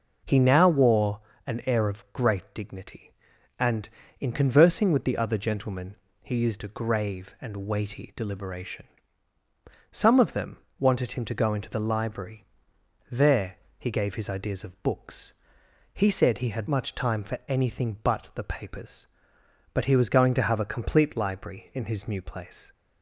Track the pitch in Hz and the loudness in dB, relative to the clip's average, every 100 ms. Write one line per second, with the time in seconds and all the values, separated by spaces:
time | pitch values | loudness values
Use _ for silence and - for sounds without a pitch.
0 | _ _ - 135 127 143 180 147 127 110 | _ _ 0 4 6 6 6 6 4 4
1 | 104 104 _ _ - 117 - 117 107 101 | 2 -4 _ _ -8 -6 0 0 0 -4
2 | _ - 120 101 - - 104 95 - - | _ 0 0 0 -6 -10 -10 -12 -14 -18
3 | _ _ _ _ _ _ 123 110 - - | _ _ _ _ _ _ 0 0 -6 -18
4 | - _ 127 - 139 127 175 - 202 143 | -20 _ -6 0 4 8 8 6 2 2
5 | - - 113 110 110 104 110 95 90 101 | 0 -2 0 0 0 -2 -4 -6 -8 -14
6 | _ _ - 120 117 107 101 - 113 110 | _ _ -6 0 0 -2 -10 -6 -2 0
7 | 104 92 92 - 117 101 98 104 104 - | -2 -6 -12 -14 -10 -8 -4 -2 -4 -8
8 | 139 - 107 98 98 90 90 - - _ | -14 -8 -6 -6 -8 -8 -10 -14 -16 _
9 | _ _ _ _ _ _ - - _ - | _ _ _ _ _ _ -20 -20 _ 2
10 | 214 262 208 107 98 - _ _ 135 127 | 4 6 4 0 -6 -12 _ _ 2 2
11 | 123 - 113 113 113 104 - 113 110 110 | -2 -6 -6 -2 0 0 -4 -4 -2 -2
12 | 110 104 92 110 _ _ _ _ _ _ | -2 -6 -12 -14 _ _ _ _ _ _
13 | _ 123 147 123 92 - _ _ 127 110 | _ 2 4 4 -2 -10 _ _ -4 -2
14 | 101 104 104 98 104 98 92 - 135 101 | -4 -4 -6 -4 -6 -6 -8 -4 -4 -4
15 | - - - _ _ _ _ _ _ - | -8 -12 -12 _ _ _ _ _ _ 0
16 | 208 - 139 110 120 107 107 139 - - | 2 4 2 2 -4 -4 -2 -2 -2 -4
17 | 123 110 101 127 - 131 127 - 120 104 | -2 -2 -4 -10 -4 0 0 -2 -4 -2
18 | 123 110 - - - - 101 - 95 - | -2 -2 -6 -12 -8 -8 -8 -12 -12 -14
19 | - _ _ _ _ _ _ - - 131 | -14 _ _ _ _ _ _ -4 2 2
20 | 120 131 127 127 113 110 104 - - 156 | 4 4 4 2 0 -2 -2 -4 0 2
21 | 151 120 101 95 98 95 - - 110 104 | 2 -2 -4 -6 -12 -14 -12 -8 -6 -6
22 | - 98 - 92 85 - - _ _ _ | -4 -6 -6 -12 -14 -16 -18 _ _ _